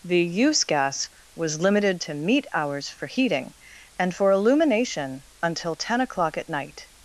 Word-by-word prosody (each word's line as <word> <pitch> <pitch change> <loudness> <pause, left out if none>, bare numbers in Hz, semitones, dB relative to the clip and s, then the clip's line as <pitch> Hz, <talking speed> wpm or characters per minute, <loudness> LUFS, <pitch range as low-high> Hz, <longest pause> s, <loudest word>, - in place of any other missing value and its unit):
The 175 -1 +2
use 230 - +4
gas 135 -2 0 0.3
was 160 -1 -3
limited 195 -1 +3
to 155 - -5
meat 240 - +1
hours 140 -1 -3
for 155 -3 -10
heating, 255 - -1 0.4
and 180 -1 0
for 195 +3 +2
illumination 210 - +2 0.2
until 165 0 -2
ten 230 +10 -1
o'clock 175 -11 -1
at - - -7
night. 145 -3 -7
175 Hz, 155 wpm, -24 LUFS, 155-215 Hz, 0.4 s, use